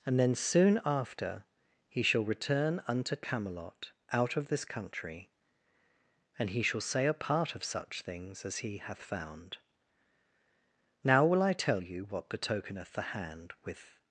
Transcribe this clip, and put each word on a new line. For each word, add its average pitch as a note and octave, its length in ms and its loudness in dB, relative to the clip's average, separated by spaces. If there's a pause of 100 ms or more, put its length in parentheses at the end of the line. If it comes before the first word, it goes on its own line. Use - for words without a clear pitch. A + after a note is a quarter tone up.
And B2+ 140 4
then B2+ 160 6
soon G3+ 500 4
after G#2 600 -2 (420)
he - 140 -2
shall A2+ 220 4
return D3 640 0
unto B2+ 280 0
Camelot F#2 760 -6 (200)
out B2 240 2
of D3 120 -2
this - 180 -2
country, F#2 640 -8 (1080)
and A2 120 0
he A2+ 120 0
shall A2 180 0
say C3 240 0
a D3+ 80 2
part D#3+ 400 0
of A2 100 -10
such - 380 -6
things F#2 440 -10
as G2 120 -6
he G#2 200 -6
hath - 240 -10
found. E2+ 560 -10 (1500)
Now C3 220 8
will F3+ 180 6
I F#3+ 100 4
tell G#2 300 0
you F2+ 220 -6
what G2+ 240 -6
betokeneth G2+ 640 -4
the - 200 -6
hand E2 400 -8 (100)
with - 340 -12 (120)